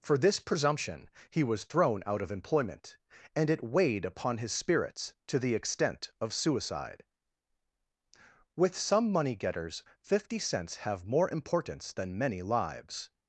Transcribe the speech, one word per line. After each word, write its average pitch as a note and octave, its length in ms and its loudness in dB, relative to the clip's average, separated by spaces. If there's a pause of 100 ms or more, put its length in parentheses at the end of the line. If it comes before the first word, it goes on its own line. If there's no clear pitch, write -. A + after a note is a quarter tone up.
For D3 160 4
this F#3 220 4
presumption C#3+ 680 -2 (200)
he D#3+ 140 2
was A2+ 220 0
thrown C3+ 420 2
out G2+ 160 0
of F2+ 80 -6
employment, G2+ 680 -2 (380)
and D#3 160 2
it D#3+ 120 0
weighed A#2+ 400 2
upon A2+ 360 -4
his A#2 120 -6
spirits - 640 0 (140)
to D3+ 100 0
the B2 160 2
extent G#2 680 -2
of A2 140 -4
suicide. F#2+ 720 -2 (1500)
With F3 200 2
some G#3+ 360 2
money D3 240 2
getters F2 480 -4 (200)
fifty G#3 360 0
cents - 380 -4
have F#2+ 280 -4
more C#3+ 240 2
importance D3+ 640 -4
than F#2+ 260 -6
many G#2+ 240 -2
lives. F#2 680 -4 (180)